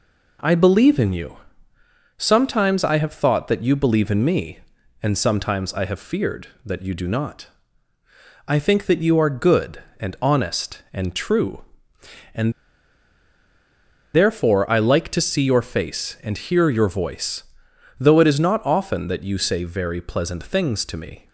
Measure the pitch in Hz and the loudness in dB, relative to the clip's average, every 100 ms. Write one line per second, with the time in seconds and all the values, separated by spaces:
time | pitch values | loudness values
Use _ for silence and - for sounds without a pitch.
0 | _ _ _ _ 151 170 185 196 269 285 | _ _ _ _ 0 4 6 6 6 4
1 | 104 90 73 - - _ _ _ _ _ | 0 0 -8 -14 -20 _ _ _ _ _
2 | _ _ - 220 262 233 196 190 - 156 | _ _ 2 2 2 0 0 0 0 0
3 | 151 - 135 104 - 101 117 139 139 110 | -2 0 0 0 0 -2 0 2 2 2
4 | 101 104 135 180 80 - - _ _ _ | 2 0 0 -2 -6 -14 -20 _ _ _
5 | 107 98 120 104 104 98 92 98 90 101 | -4 0 0 0 -2 -4 -4 -6 -6 -6
6 | - 185 151 64 64 _ 107 90 92 87 | -6 -4 -4 -6 -16 _ -10 -8 -6 -6
7 | 87 117 143 - - _ _ _ _ _ | -4 -4 -6 -12 -20 _ _ _ _ _
8 | _ _ - _ - 147 143 202 - 180 | _ _ -20 _ -2 0 2 0 0 0
9 | 165 160 156 127 180 131 73 - - _ | 2 2 2 2 2 2 0 -14 -20 _
10 | 101 - 135 143 87 - - - _ 92 | -10 -2 0 2 0 -6 -10 -16 _ -6
11 | 92 - - 220 104 - - _ _ _ | -6 -6 -2 0 0 -6 -20 _ _ _
12 | - - - 110 113 - _ _ _ _ | -20 -20 -14 -4 -4 -4 _ _ _ _
13 | _ _ _ _ _ _ _ _ _ _ | _ _ _ _ _ _ _ _ _ _
14 | _ 156 208 220 120 101 - 113 110 151 | _ 2 4 2 2 2 2 2 4 2
15 | 165 - - - 135 123 110 - 78 - | 2 -4 -2 -2 2 2 2 -4 -4 -8
16 | - - 113 101 - 175 165 110 104 95 | -12 -10 -8 -8 -2 2 2 2 0 0
17 | 82 65 - - - - _ _ - - | -6 -6 -10 -10 -16 -20 _ _ -20 2
18 | 131 156 160 143 170 214 135 170 190 90 | 6 6 6 4 0 0 0 -2 -2 -6
19 | 87 92 98 98 - 90 87 95 87 87 | -4 -6 -4 -4 -4 -4 -4 -6 -6 -6
20 | - 98 85 85 - 190 165 104 - 82 | -6 -6 -6 -8 -4 -4 -2 -4 -6 -10
21 | 73 - _ | -12 -18 _